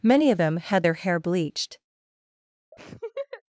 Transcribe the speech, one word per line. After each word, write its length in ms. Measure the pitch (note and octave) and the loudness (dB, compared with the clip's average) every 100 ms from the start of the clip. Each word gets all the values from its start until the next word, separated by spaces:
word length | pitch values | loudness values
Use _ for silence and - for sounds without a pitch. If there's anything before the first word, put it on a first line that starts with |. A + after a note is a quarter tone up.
Many 280 | A3 C#4 D4+ | 4 4 4
of 80 | F3+ | 2
them 200 | D#3+ E3 | 0 -2
had 280 | - G3 | -2 0
their 120 | E3+ | 2
hair 240 | E3 F#3+ E3+ | 0 -2 -2
bleached. 600 | E3+ F3+ F3+ - - - _ _ _ _ _ _ _ _ _ - - - A4+ C5 C#5 A4 _ | -2 -2 -2 -6 -12 -12 _ _ _ _ _ _ _ _ _ -20 -20 -16 -14 -12 -12 -14 _